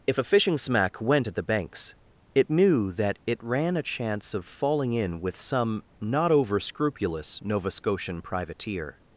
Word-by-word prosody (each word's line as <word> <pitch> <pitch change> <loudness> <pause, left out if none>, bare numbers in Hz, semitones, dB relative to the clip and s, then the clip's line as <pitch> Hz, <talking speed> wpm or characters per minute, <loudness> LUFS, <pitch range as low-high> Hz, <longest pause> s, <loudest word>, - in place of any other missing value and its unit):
If 135 0 +2
a 135 - +2
fishing 195 - +5
smack 115 -6 +1
went 135 0 +3
at 110 - -6
the - - -2
Banks 110 -6 -2 0.4
it 135 - +6
knew 155 - +4
that 100 +1 -1
it 120 0 -2
ran 145 +10 0
a 160 - 0
chance 110 -7 -3
of 95 -5 -5
falling 140 -1 -1
in 95 -8 -2
with 90 0 -4
some 115 - 0 0.2
not 145 +11 +1
over 130 -10 +4
scrupulous 110 - -2
Nova 100 -2 -2
Scotian 90 -3 -2
privateer. 90 - -6
110 Hz, 170 wpm, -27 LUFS, 95-140 Hz, 0.4 s, it